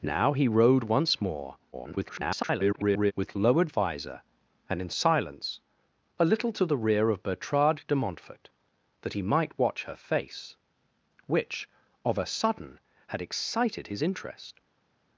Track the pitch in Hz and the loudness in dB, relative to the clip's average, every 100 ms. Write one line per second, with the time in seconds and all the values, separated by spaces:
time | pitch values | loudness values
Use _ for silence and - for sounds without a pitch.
0 | 73 78 120 131 131 110 117 131 113 113 | -2 2 2 4 4 6 6 6 4 2
1 | 131 - 98 76 67 - _ 65 64 98 | 2 0 -2 -2 -8 -12 _ -12 -6 -6
2 | 92 - 78 92 - 123 98 101 104 98 | -6 -4 -4 -2 -2 0 0 0 0 4
3 | 104 - 95 98 107 143 175 - 92 73 | 2 0 -4 2 4 4 2 0 -2 -2
4 | 73 65 _ _ _ _ _ 87 90 - | -10 -12 _ _ _ _ _ -6 -4 0
5 | 160 156 82 71 - - _ _ _ _ | 2 2 0 -8 -12 -14 _ _ _ _
6 | _ _ 170 214 233 214 170 139 110 107 | _ _ 2 2 -2 -2 0 0 2 2
7 | 110 101 98 92 - 143 147 156 - 143 | 2 0 -4 -6 -2 2 2 2 -2 -2
8 | 113 85 - - - _ _ _ _ _ | -2 -6 -16 -20 -20 _ _ _ _ _
9 | - 101 95 147 160 - 120 - - 80 | -6 -4 0 0 0 0 0 0 -12 -14
10 | - 156 123 - - - _ _ _ _ | -2 -2 -2 -14 -16 -20 _ _ _ _
11 | _ _ - 165 - - - _ _ _ | _ _ -2 -2 0 -10 -12 _ _ _
12 | 123 101 90 - 226 - 71 - _ _ | -2 0 -2 0 -2 -2 -10 -16 _ _
13 | - 101 87 - - 226 240 - 69 104 | -10 -8 -6 -8 -6 -2 -2 -4 -8 -2
14 | 156 185 64 - - _ _ _ _ _ | -2 -2 -10 -14 -20 _ _ _ _ _
15 | _ | _